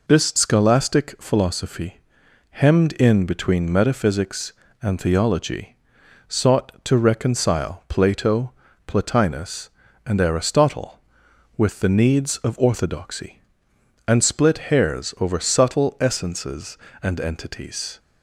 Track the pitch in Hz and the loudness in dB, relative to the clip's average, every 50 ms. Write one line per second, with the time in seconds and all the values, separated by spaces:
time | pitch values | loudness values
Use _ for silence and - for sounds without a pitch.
0 | _ - 147 156 - - - - - - - 107 104 107 117 135 - - - 147 | _ 4 4 4 4 0 -2 -2 0 2 2 4 4 4 4 2 0 0 -2 -2
1 | 143 - - _ - - - 107 95 87 - - - - - - 85 87 - _ | -2 -2 -18 _ -6 -2 0 0 0 0 -2 -6 -10 -10 -8 -10 -10 -10 -10 _
2 | _ _ _ _ _ _ _ _ _ _ - - 135 143 160 170 165 151 - - | _ _ _ _ _ _ _ _ _ _ -4 2 4 4 6 4 2 0 2 4
3 | 131 120 110 101 92 87 90 - - - 92 87 85 85 87 92 110 135 135 - | 4 6 6 4 2 0 -4 -4 0 0 0 0 0 0 2 2 2 2 0 0
4 | - 107 98 101 98 - - - - - _ _ _ _ _ _ - 101 95 90 | 0 0 0 0 -4 -4 -6 -12 -12 -12 _ _ _ _ _ _ -4 -4 -4 -2
5 | - 90 90 92 107 117 95 82 - - - - - - _ _ _ _ _ _ | 0 2 2 2 2 2 0 -2 -4 -6 -8 -10 -10 -14 _ _ _ _ _ _
6 | _ _ _ _ _ _ - - - 131 127 - - - _ - _ - 135 120 | _ _ _ _ _ _ -8 0 2 4 2 2 0 -6 _ -16 _ 0 2 4
7 | 113 113 110 - - 127 123 - - 107 87 78 65 53 92 - _ _ - - | 4 2 2 2 -2 -2 -2 0 0 0 0 -2 -4 -6 -10 -14 _ _ 0 2
8 | 95 98 98 - - 110 107 117 131 127 _ _ _ _ _ _ _ - - 104 | 2 2 2 0 0 0 0 0 -2 -6 _ _ _ _ _ _ _ -2 -2 -2
9 | - - - 120 107 87 69 69 87 - - - - _ _ _ _ _ _ _ | -2 0 0 0 0 0 -2 -8 -12 -12 -14 -14 -16 _ _ _ _ _ _ _
10 | _ - 107 95 92 82 80 82 - - - 147 151 143 - - - - - _ | _ -4 0 0 0 0 0 -2 -4 0 2 2 2 2 0 -8 -14 -16 -18 _
11 | _ _ _ _ _ _ _ _ _ _ _ - 110 98 - - - 95 95 104 | _ _ _ _ _ _ _ _ _ _ _ 0 0 0 0 0 0 2 4 4
12 | 113 127 135 139 139 139 - - - 120 113 - 127 123 113 - 95 85 - 78 | 4 4 4 2 0 -4 -8 -4 -4 -4 0 2 2 2 2 0 -4 -6 -6 -10
13 | 85 - - - - - - _ _ _ _ _ _ _ _ _ _ _ _ _ | -12 -14 -14 -14 -14 -16 -18 _ _ _ _ _ _ _ _ _ _ _ _ _
14 | _ - 117 120 - - - - 147 156 156 - - - 156 135 104 78 67 65 | _ 0 2 2 2 0 0 2 2 2 2 0 -2 0 2 2 2 0 -2 -6
15 | 71 - - - 95 87 90 82 - - - - 127 123 - 147 143 135 - _ | -10 -12 -6 -4 -4 -2 -2 -4 -2 -2 2 2 2 2 2 -2 -2 -2 -2 _
16 | 131 123 - - - 87 85 - - 67 67 76 90 - - _ - - - - | -2 -2 -2 -4 -6 -8 -8 -8 -10 -10 -10 -10 -12 -16 -18 _ -20 -20 -18 -8
17 | - 98 90 82 - 85 82 - - - - - 80 - - - - - - _ | -6 -6 -4 -4 -4 -6 -6 -8 -12 -14 -12 -14 -14 -12 -10 -12 -12 -12 -14 _
18 | _ _ _ _ | _ _ _ _